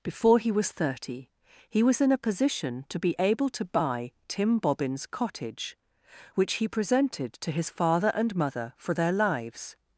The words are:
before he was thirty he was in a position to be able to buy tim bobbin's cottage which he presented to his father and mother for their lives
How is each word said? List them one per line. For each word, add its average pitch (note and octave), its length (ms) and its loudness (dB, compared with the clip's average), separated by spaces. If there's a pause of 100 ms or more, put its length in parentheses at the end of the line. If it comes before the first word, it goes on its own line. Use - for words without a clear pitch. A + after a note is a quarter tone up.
before A3+ 360 4
he A3+ 120 0
was G#3 200 0
thirty C3 580 -6 (400)
he A3 140 4
was B3 180 4
in C4+ 100 4
a C4+ 60 4
position F3 720 -2
to - 100 -4
be F3 200 0
able A3 300 2
to - 160 -6
buy B2+ 480 -2 (140)
tim A3 320 0
bobbin's C#3 460 0
cottage - 720 -8 (600)
which F#3+ 200 0
he A3 140 -2
presented A3 680 0
to - 160 -6
his D#3+ 200 -2
father F3 440 2
and A3 220 0
mother B2+ 400 -2
for - 180 -4
their E3+ 180 2
lives E3 640 -2 (220)